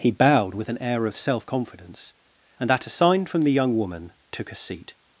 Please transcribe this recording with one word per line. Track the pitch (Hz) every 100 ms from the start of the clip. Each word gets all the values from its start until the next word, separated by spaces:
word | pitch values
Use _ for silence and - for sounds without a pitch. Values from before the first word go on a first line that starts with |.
He | 123
bowed | 104 135 139 95
with | 98 110
an | 117
air | 123 120
of | 110
self | - - 120
confidence, | - 131 120 90 92 - - _ _ _ _ _
and | 123
at | 127 -
a |
sign | - 175 190 185
from | 170
the | 147
young | 135 131 113
woman | 98 85 87 _ _
took | - 107
a |
seat. | 104 - 87 - _ _ _